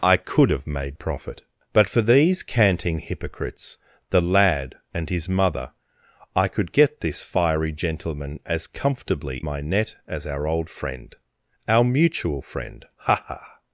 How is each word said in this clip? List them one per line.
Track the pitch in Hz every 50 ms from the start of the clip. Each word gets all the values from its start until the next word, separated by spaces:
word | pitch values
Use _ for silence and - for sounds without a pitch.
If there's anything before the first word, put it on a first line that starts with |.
| -
I | 92 92
could | 90 _ - - - 143 104
have | 78 67 -
made | 76 73 71 71 71
profit. | 71 _ - 82 73 67 - - - - _ _ _ _ _ _
But | _ 110 104 -
for | - 120
these | 107 110 123 139 151 175 185 -
canting | - - - 120 110 98 90 - - 87 82 80
hypocrites, | - - - - - - - - - 65 - - - - - _ _ _ _ _ _ _
the | - 90
lad | 85 87 92 98 101 92 78 69 67 67 - _ _ _
and | - 85 82 -
his | 92 85 78 90
mother, | 95 95 95 92 78 65 64 - _ _ _ _ _ _ _ _ _ _ - _ _
I | 95 95 98
could | - - 98 85
get | - 139 147 135 - _
this | - 80 73 -
fiery | - - - 90 87 82 80 78 80 80
gentleman | 78 - - 82 80 78 - 85 76 73 71 71 73 - _
as | - 85 82 - -
comfortably | - - - 143 139 - - - 92 69 69 69 65 65
my | - 76 71 71
net | 73 76 90 104 110 - - _ _
as | - 87 76 76
our | 76 71 71 73
old | 78 82 82 80 -
friend | - - - 69 65 62 58 - - _ _ _ _ _ _ _ _ _ _ -
our | 110 117 123
mutual | 123 123 139 165 165 - - - 82 73 69
friend, | - - - 69 60 55 52 55 - _ _
ha! | _ - - 120 - - -
ha! | - - - - - _ _ _